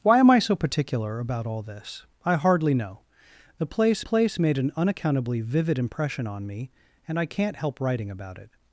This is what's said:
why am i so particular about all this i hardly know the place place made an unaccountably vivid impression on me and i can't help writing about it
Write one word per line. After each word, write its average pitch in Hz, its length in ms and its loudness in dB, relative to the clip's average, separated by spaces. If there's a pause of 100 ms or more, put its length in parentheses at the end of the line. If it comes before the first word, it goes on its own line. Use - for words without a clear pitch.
why 220 140 8
am 254 140 10
i 254 80 8
so 202 160 2
particular 117 640 -2
about 117 260 -4
all 110 160 -6
this 104 440 -14 (200)
i 175 100 2
hardly 156 380 2
know 104 280 -4 (580)
the 160 80 -2
place 220 380 0
place 226 380 0
made 156 200 2
an 131 180 0
unaccountably 139 680 -2
vivid 151 360 -2
impression 127 480 -4
on 101 220 -8
me 107 240 -10 (360)
and 160 120 -4
i 170 60 -4
can't 196 300 -4
help 151 240 -6
writing 123 300 -4
about 95 280 -14
it 101 120 -20 (240)